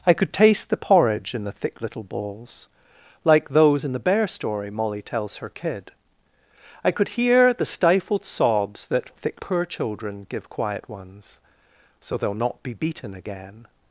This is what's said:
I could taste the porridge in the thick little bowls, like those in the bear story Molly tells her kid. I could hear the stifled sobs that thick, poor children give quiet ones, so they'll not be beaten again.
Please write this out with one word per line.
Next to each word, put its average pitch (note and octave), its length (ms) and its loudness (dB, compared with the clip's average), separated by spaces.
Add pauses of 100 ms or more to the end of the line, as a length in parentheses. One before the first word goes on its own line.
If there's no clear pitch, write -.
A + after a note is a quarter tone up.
I F3 80 6
could - 200 0
taste G#3+ 360 4
the - 80 -2
porridge A2+ 580 2
in G#2+ 80 -4
the G2+ 80 -6
thick - 300 -8
little A2+ 220 -8
bowls, G#2 640 -8 (560)
like D#3 260 4
those C#3+ 360 4
in C3+ 60 -4
the B2+ 80 -4
bear G3 280 2
story G#2 440 -6
Molly G#2+ 300 -4
tells G#2+ 360 -6
her A2 120 -12
kid. A#2 420 -8 (920)
I F#3 80 4
could - 180 0
hear B3 440 4
the - 120 -2
stifled F#3+ 600 2
sobs G#2 600 0
that B2 260 0
thick, - 300 -8
poor F3 260 -4
children G#2 640 -6
give A2 220 -10
quiet G#2 400 -6
ones, G2 480 -16 (640)
so - 180 -6
they'll G#2 160 -2
not A#2 300 -4
be B2 100 -10
beaten A#2+ 400 -6
again. G2 520 -12 (240)